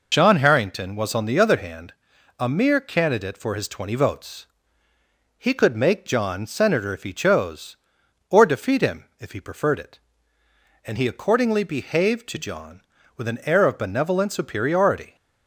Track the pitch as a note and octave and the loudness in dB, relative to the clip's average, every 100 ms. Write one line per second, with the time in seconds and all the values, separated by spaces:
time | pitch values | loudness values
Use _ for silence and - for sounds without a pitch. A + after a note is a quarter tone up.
0 | _ D3 F#3+ F#3 C#3+ D3 G2+ - F#2+ G#2 | _ 4 4 6 4 4 0 -8 -10 -6
1 | G#2+ A#2 G#2+ C#3+ A3 E3+ F2 E2 F2 _ | -4 -2 -2 2 2 2 -2 -14 -18 _
2 | _ _ _ _ B2 D#3 C4+ C#4+ C#4 - | _ _ _ _ -2 0 2 0 0 0
3 | E3 A#2 G2+ - A2+ G#2 - - G2 A#2+ | 0 0 -4 -6 -6 -4 -6 -10 -6 0
4 | C3 D#2+ - - - _ _ _ _ _ | 0 0 -14 -20 -20 _ _ _ _ _
5 | _ _ _ _ A#3+ C4 - A2 C#3+ G#3 | _ _ _ _ -4 2 2 4 2 2
6 | - A#2+ G2+ F#2 A2 - G#3+ C#3 G2+ F#2+ | -2 -2 -2 -4 -8 0 2 2 -2 -6
7 | G2+ F2+ F3 F#3+ F2+ D#2 - - _ _ | -8 -2 2 2 0 -10 -18 -20 _ _
8 | _ _ _ F#3+ G#3+ C3+ - C4+ C3 D#2+ | _ _ _ 6 6 4 0 0 0 -2
9 | _ _ G#2+ G2+ - - D3+ C3+ D2 - | _ _ -14 -14 -14 -4 -2 -2 -6 -20
10 | _ _ _ _ _ _ _ _ - A2+ | _ _ _ _ _ _ _ _ -10 -2
11 | B2 - - A#3 A#3+ G#3+ F#3+ C#3 - D#3+ | -2 -2 0 2 2 0 -2 -6 -2 0
12 | G3 A#3 - - G2+ D#2+ D#2 F2+ _ _ | 0 -2 -8 -10 -10 -10 -14 -20 _ _
13 | _ - A#2 A2+ - F3+ F3 - G2+ G#2+ | _ -8 -6 -4 0 4 2 0 -4 -2
14 | D#3+ F#3 G3+ - D3 G#2+ B2+ F3 G3 G2 | 0 0 -2 -6 -6 -4 -2 2 2 0
15 | - _ _ _ | -8 _ _ _